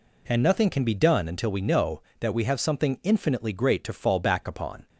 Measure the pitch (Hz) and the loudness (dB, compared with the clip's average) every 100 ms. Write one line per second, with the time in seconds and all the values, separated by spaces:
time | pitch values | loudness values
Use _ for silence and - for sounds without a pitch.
0 | _ _ - 120 143 196 214 139 117 104 | _ _ -2 2 2 2 2 2 0 2
1 | 156 131 82 92 113 98 101 156 82 78 | 4 4 0 -4 -2 -2 0 0 0 -4
2 | _ _ 113 110 113 135 - 147 139 131 | _ _ -2 -2 -2 -2 -2 0 -2 -2
3 | 180 220 - 127 113 95 131 101 - - | 0 0 0 -2 -4 -2 0 0 -2 -4
4 | 113 92 90 90 - - 71 50 - | 0 0 0 -2 -4 -8 -10 -10 -18